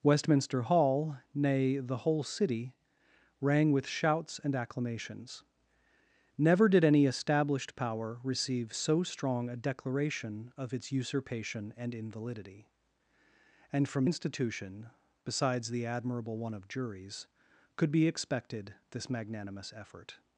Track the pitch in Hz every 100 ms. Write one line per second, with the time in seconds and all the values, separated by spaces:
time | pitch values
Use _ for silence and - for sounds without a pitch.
0 | 143 143 - 143 - 131 117 175 139 135
1 | 156 135 _ 143 143 135 131 139 127 123
2 | 160 156 - - 196 113 127 _ _ _
3 | _ _ _ _ 135 147 151 135 - -
4 | 160 156 160 - 147 135 117 - 120 113
5 | - 104 123 - _ _ _ _ _ _
6 | _ _ _ - 156 180 220 185 160 147
7 | 139 127 - 147 147 139 - - 123 110
8 | 113 120 131 127 - 123 113 - - 156
9 | 180 - 139 123 120 123 143 131 135 135
10 | 147 - 113 107 120 - 127 123 - 135
11 | 123 143 - 117 107 117 104 117 120 113
12 | 110 107 117 117 98 98 _ _ _ _
13 | _ _ _ _ _ _ _ 139 143 143
14 | 131 165 160 - 120 - 98 98 113 _
15 | _ _ - - 139 123 113 120 117 120
16 | 123 120 113 110 113 107 92 131 123 95
17 | 98 - - _ _ _ _ - 160 160
18 | 160 - - 127 - 110 101 95 _ 123
19 | - 120 107 110 98 98 - 110 101 87
20 | 85 - _